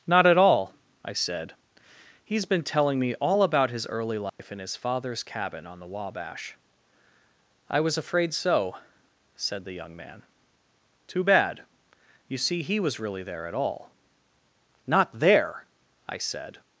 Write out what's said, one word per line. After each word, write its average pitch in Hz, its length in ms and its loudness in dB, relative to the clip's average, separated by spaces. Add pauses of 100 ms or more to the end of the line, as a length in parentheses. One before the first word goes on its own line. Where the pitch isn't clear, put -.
"Not 175 180 6
at 175 120 8
all," 165 360 6 (300)
I 101 100 -8
said, 85 400 -6 (680)
"he's 214 220 -2
been 175 180 0
telling 143 360 2
me 123 160 0
all 190 280 2
about 147 260 4
his 117 180 -6
early 113 300 -4
life 101 340 -8
in 101 80 -10
his 92 160 -10
father's 123 480 -4
cabin 90 440 -8
on 90 120 -14
the 90 60 -14
Wabash" 92 720 -10 (1120)
"I 143 100 0
was 160 180 0
afraid 170 360 -2
so," 120 440 0 (580)
said 98 300 -6
the 92 80 -10
young 85 220 -12
man. 85 280 -16 (840)
"Too 180 160 -4
bad. 151 380 4 (680)
You 131 100 -6
see 175 240 -2
he 185 180 -2
was 156 200 0
really 101 240 -4
there 87 240 -8
at 85 60 -6
all." - 380 -4 (960)
"Not 175 260 4
there!" 123 520 4 (420)
I - 100 -8
said. - 400 -10 (240)